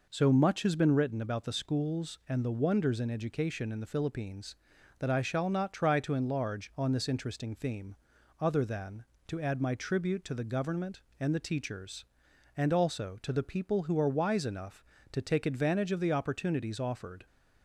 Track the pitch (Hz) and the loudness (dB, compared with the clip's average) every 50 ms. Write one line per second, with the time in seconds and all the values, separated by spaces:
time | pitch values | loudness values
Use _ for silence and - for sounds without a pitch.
0 | _ _ - - 143 139 131 131 147 180 190 - - 202 165 156 170 156 143 139 | _ _ 0 4 6 8 8 8 8 6 4 4 0 0 2 4 6 6 6 6
1 | 147 131 113 110 113 110 120 117 - - 117 - - - 151 147 147 151 160 165 | 4 2 0 -4 -2 -2 -2 -4 -4 -4 -6 -6 -4 0 0 0 0 0 -2 -4
2 | 165 151 - - _ - 135 127 120 123 113 113 135 170 202 214 165 139 117 110 | -4 -8 -10 -16 _ -2 -2 0 0 0 0 2 2 4 4 4 2 2 2 2
3 | 120 117 117 110 113 117 - - 156 165 - - 123 110 110 110 110 - - 147 | -2 -2 -2 -4 -6 -6 -2 -2 -2 -2 -2 -4 -4 -4 -4 -6 -6 -4 -2 -2
4 | 147 143 - 123 107 95 95 98 101 - - _ _ _ _ - - - _ _ | -2 -2 -2 -6 -8 -8 -10 -10 -12 -14 -16 _ _ _ _ -20 -20 -20 _ _
5 | 139 131 131 135 127 - - 165 175 185 190 190 196 196 - - 170 156 147 147 | -2 0 0 0 0 0 0 0 0 0 0 0 -2 -2 -2 0 2 4 4 2
6 | 139 - 143 131 127 123 139 139 123 107 104 104 - - - - 135 131 131 123 | 2 0 0 0 0 0 0 -2 -2 -2 -4 -6 -8 -10 -4 -2 0 2 2 2
7 | - - 131 123 - 120 - - - 113 110 - - 135 113 101 95 98 98 _ | 0 0 -2 -2 -2 -6 -8 -6 -8 -8 -6 -4 -4 -6 -4 -6 -8 -12 -14 _
8 | _ _ _ _ _ _ _ _ 156 165 151 151 127 107 113 101 95 98 101 113 | _ _ _ _ _ _ _ _ -2 2 2 2 0 0 -2 -6 -6 -8 -10 -14
9 | 113 _ _ _ _ - 160 165 156 139 139 131 135 127 127 - - - 180 190 | -16 _ _ _ _ -8 -6 -2 -2 -2 0 0 0 -2 -2 -4 -2 -2 0 0
10 | 170 180 190 196 _ - 139 120 117 110 123 131 135 156 165 175 180 190 196 - | 0 0 -2 -4 _ -6 -4 -4 -4 -2 -2 -2 -2 -2 -2 -2 -4 -6 -8 -14
11 | _ _ _ _ 135 143 156 160 - - 165 143 - - 107 92 95 92 - - | _ _ _ _ 0 0 0 0 0 -2 -4 -2 -2 -6 -8 -10 -10 -12 -14 -16
12 | - _ _ _ _ _ _ _ _ _ _ - 143 147 165 180 180 160 - - | -16 _ _ _ _ _ _ _ _ _ _ 0 2 2 4 4 4 2 0 -4
13 | 110 92 95 - - - 131 143 135 - - 185 185 - 208 202 160 156 175 156 | -6 -6 -8 -8 -6 -2 -2 -2 -2 -2 -4 -4 -2 0 0 0 0 2 2 4
14 | 151 143 135 147 165 196 220 202 147 117 98 95 92 98 - - - - - - | 4 4 2 2 0 2 0 0 0 -2 -4 -6 -10 -12 -14 -20 -20 -20 -20 -20
15 | - - - 135 - - 156 151 - 156 135 123 147 151 175 202 208 180 190 175 | -20 -6 -6 -6 0 0 0 2 2 -2 0 2 2 2 2 2 0 -2 -2 0
16 | 180 170 156 139 - - 135 - - 180 165 135 113 110 107 107 127 123 127 - | 0 2 2 2 0 -2 -4 -2 0 0 0 0 0 -2 -4 -2 -2 -4 -4 -6
17 | - 90 90 92 - _ _ _ _ _ _ _ | -8 -12 -12 -14 -18 _ _ _ _ _ _ _